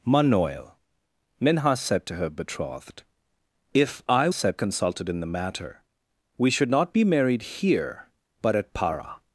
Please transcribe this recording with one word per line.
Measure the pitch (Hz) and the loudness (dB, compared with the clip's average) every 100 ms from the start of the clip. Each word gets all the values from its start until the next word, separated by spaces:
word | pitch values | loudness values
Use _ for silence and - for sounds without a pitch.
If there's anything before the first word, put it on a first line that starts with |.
"Manoel," | - 143 147 104 80 65 60 _ _ _ _ _ _ _ | 2 4 4 4 2 -4 -14 _ _ _ _ _ _ _
Minha | 135 165 143 127 | 0 2 2 0
said | - 95 - | 0 -2 -2
to | |
her | 82 80 | -6 -4
betrothed, | 78 80 - 71 65 - - _ _ _ _ _ _ _ | -6 -10 -6 -8 -8 -16 -20 _ _ _ _ _ _ _
"if | 135 143 - - | 2 2 -2 0
I | 123 156 | 2 2
said | 180 101 - | 0 -2 0
consulted | 101 - 92 90 90 | -4 -2 -2 -2 -6
in | 87 | -6
the | 82 | -4
matter | 87 92 - 78 - _ _ _ _ _ - | -4 -6 -8 -14 -16 _ _ _ _ _ 0
we | 127 | 0
should | - 131 | 2 2
not | 135 170 | 2 2
be | 220 | 2
married | 214 151 127 120 | 4 4 2 0
here, | - - 196 113 67 - - _ _ _ | -4 -4 0 2 0 -10 -20 _ _ _
but | 113 107 | 0 0
at | 101 | -2
Para. | - 87 71 - - _ | -2 -2 -2 -8 -16 _